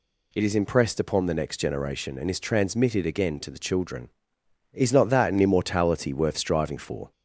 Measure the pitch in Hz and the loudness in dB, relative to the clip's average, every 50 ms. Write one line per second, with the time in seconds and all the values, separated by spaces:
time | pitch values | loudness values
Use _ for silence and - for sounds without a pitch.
0 | _ _ _ _ _ _ _ 101 104 104 104 107 98 - - 127 117 101 - - | _ _ _ _ _ _ _ -2 -2 0 0 0 -2 2 2 2 2 2 0 -4
1 | 101 - - 98 90 87 80 80 76 - - - - 76 73 71 69 69 69 - | -4 0 0 0 0 0 -2 -2 -4 -4 -4 -4 -2 -2 -2 -2 -4 -4 -6 -6
2 | - - 67 65 73 90 92 - - - 113 107 101 90 - 113 127 123 110 101 | -8 -8 -8 -4 -4 -4 -4 -4 -4 0 2 2 2 0 2 0 0 2 2 0
3 | 82 82 78 - 98 85 76 71 - 71 67 - - - 95 92 90 - - 64 | -2 -2 -2 0 -2 -2 -2 -6 -10 -12 -12 -12 -6 -2 -2 -2 -2 -4 -8 -12
4 | 62 - _ _ _ _ _ _ _ _ _ _ _ _ - - 135 113 127 139 | -12 -16 _ _ _ _ _ _ _ _ _ _ _ _ -2 -2 0 4 6 4
5 | 110 104 131 131 113 85 95 98 98 98 95 90 87 - - 90 87 85 82 - | 4 6 4 2 2 2 4 4 6 6 6 4 2 2 0 2 2 2 2 0
6 | - 73 67 69 80 78 76 - - - 87 78 76 71 71 64 - - - 52 | -2 -6 -2 0 0 0 0 -4 -2 0 0 0 0 -2 -6 -12 -10 -12 -12 -12
7 | 50 - _ _ | -12 -16 _ _